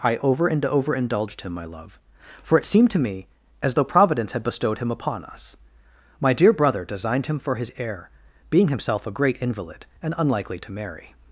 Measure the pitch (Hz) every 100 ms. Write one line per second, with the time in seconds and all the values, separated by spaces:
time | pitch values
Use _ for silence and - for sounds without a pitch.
0 | 120 117 139 131 165 156 135 143 135 135
1 | 120 113 107 - 95 85 82 80 80 -
2 | _ _ - - - 160 - 202 240 180
3 | 117 95 - _ _ _ 139 127 165 175
4 | 190 135 110 123 117 - 113 107 120 117
5 | - 107 76 - - - - _ _ _
6 | _ _ 135 120 185 214 147 104 87 101
7 | 110 127 135 151 - 117 120 - 117 95
8 | - _ - _ - 160 190 127 - 107
9 | 110 101 139 123 123 104 82 - - -
10 | 160 160 151 110 95 90 - 101 101 78
11 | - _ -